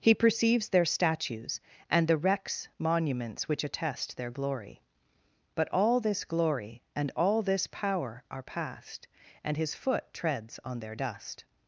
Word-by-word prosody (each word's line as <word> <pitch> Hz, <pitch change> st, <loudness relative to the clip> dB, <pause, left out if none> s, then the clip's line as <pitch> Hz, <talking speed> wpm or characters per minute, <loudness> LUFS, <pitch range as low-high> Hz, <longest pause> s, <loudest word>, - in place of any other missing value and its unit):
He 225 Hz, 0 st, +8 dB
perceives 230 Hz, 0 st, +4 dB
their 180 Hz, -3 st, +6 dB
statues, 155 Hz, -9 st, 0 dB, 0.3 s
and 165 Hz, +1 st, +5 dB
the 165 Hz, -1 st, +6 dB
wrecks 190 Hz, +5 st, 0 dB
monuments 145 Hz, -9 st, 0 dB
which 150 Hz, -1 st, 0 dB
attest 145 Hz, -1 st, -3 dB
their 120 Hz, -1 st, -4 dB
glory. 135 Hz, -4 st, -5 dB, 0.7 s
But 160 Hz, -, 0 dB
all 225 Hz, +6 st, +5 dB
this 215 Hz, -4 st, 0 dB
glory 140 Hz, -9 st, -1 dB
and 145 Hz, -1 st, -1 dB
all 205 Hz, +6 st, +3 dB
this 195 Hz, -1 st, +1 dB
power 155 Hz, -, -2 dB
are 135 Hz, -, -6 dB
past, -, -, -7 dB, 0.4 s
and 150 Hz, 0 st, -1 dB
his 160 Hz, -1 st, -1 dB
foot 260 Hz, -2 st, 0 dB
treads 130 Hz, -9 st, -3 dB
on 125 Hz, -1 st, -5 dB
their 110 Hz, -1 st, -8 dB
dust. 120 Hz, -1 st, -6 dB
160 Hz, 150 wpm, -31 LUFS, 125-195 Hz, 0.7 s, He